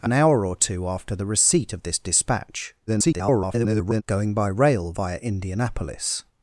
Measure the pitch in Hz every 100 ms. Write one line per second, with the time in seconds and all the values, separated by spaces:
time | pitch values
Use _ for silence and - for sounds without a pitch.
0 | 113 127 156 135 95 90 - 90 90 92
1 | - 98 98 107 - 175 120 95 87 -
2 | - - - 117 - - - _ - 107
3 | 170 117 92 120 92 117 110 107 92 110
4 | - 98 104 104 101 98 143 117 85 85
5 | 92 90 120 98 95 95 120 - 78 -
6 | - - _ _